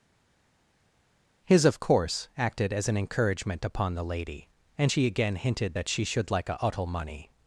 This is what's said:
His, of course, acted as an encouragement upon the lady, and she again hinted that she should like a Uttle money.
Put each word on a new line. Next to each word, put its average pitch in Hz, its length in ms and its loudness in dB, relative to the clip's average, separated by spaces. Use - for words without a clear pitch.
His, 170 200 8
of - 120 6
course, - 580 2
acted 113 360 -2
as 104 140 -2
an 107 100 2
encouragement 98 680 -2
upon 90 300 -2
the 87 100 -4
lady, 85 420 -6
and 143 140 2
she 135 160 2
again 104 300 0
hinted 110 380 -2
that 90 140 -4
she - 160 -2
should - 280 -2
like 92 180 -2
a - 100 -4
Uttle 98 280 -2
money. 78 420 -8